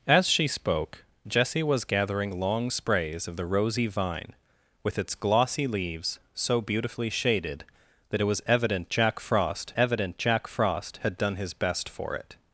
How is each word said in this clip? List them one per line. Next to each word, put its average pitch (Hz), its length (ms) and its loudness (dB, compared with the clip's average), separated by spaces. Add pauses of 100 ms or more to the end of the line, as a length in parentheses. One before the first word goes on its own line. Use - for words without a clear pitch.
As 170 200 8
she 156 200 2
spoke, - 580 -2 (220)
Jessie 123 360 2
was 143 220 2
gathering 101 540 0
long 110 320 0
sprays 82 580 -2
of 85 80 -8
the 87 100 -4
rosy 107 420 0
vine, 92 460 -4 (500)
with - 140 -2
its - 180 -4
glossy 117 520 2
leaves 90 520 -4 (140)
so 120 280 0
beautifully 113 480 -2
shaded 85 560 0 (460)
that 104 100 0
it 104 40 4
was 101 220 0
evident 110 420 2
Jack 113 300 2
Frost - 580 0
evident 110 420 0
Jack 113 300 0
Frost - 560 -2
had 101 140 -2
done 101 200 -2
his 95 160 -6
best - 360 -2
for - 260 -8
it. - 220 -12 (160)